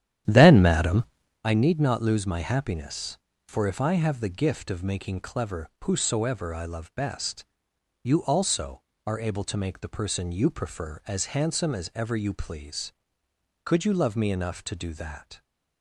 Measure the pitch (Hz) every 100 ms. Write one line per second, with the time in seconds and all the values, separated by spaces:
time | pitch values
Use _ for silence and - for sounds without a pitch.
0 | _ _ - 110 165 123 87 80 82 95
1 | - _ _ _ 113 110 139 160 143 117
2 | 110 110 98 85 82 131 - 82 73 -
3 | - - _ _ - - 101 92 139 185
4 | 156 131 107 90 151 - - 90 95 98
5 | - 92 - 127 110 87 80 _ - 180
6 | - 113 117 131 85 82 85 82 85 -
7 | 139 - - - - _ _ _ _ _
8 | 117 160 - 156 190 - 73 - _ _
9 | - 110 113 101 98 104 95 - - -
10 | 104 - 87 87 131 - - - 80 76
11 | - 98 - 139 160 - 165 107 85 113
12 | 113 113 101 95 - 80 73 - - _
13 | _ _ _ _ _ _ - 170 214 190
14 | 135 107 104 92 87 - - 87 85 78
15 | 82 73 - - _ _ _ _